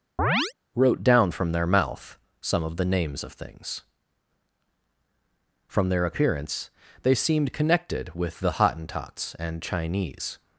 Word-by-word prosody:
Wrote 130 -1 +4
down 120 -7 +7
from 85 0 -2
their 85 0 +1
mouth 95 -5 +1 0.2
some 80 - 0
of 80 +1 -5
the 90 - 0
names 85 -6 -1
of - - -11
things. - - -9 1.9
From 95 -2 +1
their 90 -1 +2
appearance, 75 -3 -1 0.3
they 130 +1 +5
seemed 150 -1 +2
connected 160 - 0
with 85 -1 -4
the - - +1
Hottentots 80 +3 -1
and 80 0 -6
Chinese. 85 -2 -3
90 Hz, 125 wpm, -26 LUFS, 80-120 Hz, 1.9 s, down